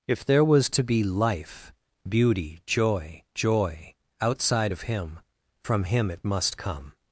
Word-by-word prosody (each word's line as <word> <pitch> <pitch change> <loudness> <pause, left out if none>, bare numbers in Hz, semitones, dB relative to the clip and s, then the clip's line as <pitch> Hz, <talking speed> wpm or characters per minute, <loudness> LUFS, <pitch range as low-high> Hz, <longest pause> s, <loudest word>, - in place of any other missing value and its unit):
If 125 - -2
there 140 +2 +6
was 145 -4 +6
to 135 - +3
be 115 -3 +1
life, 100 -2 -3 0.4
beauty, 95 -8 +1
joy 95 -9 -1
joy, 100 -8 -1 0.3
outside 115 -3 +1
of 90 +3 -8
Him, 90 -8 -5 0.4
from 105 -4 -1
Him 105 0 0
it 85 - -14
must 100 -3 0
come. 70 +2 -9
105 Hz, 145 wpm, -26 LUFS, 90-120 Hz, 0.4 s, there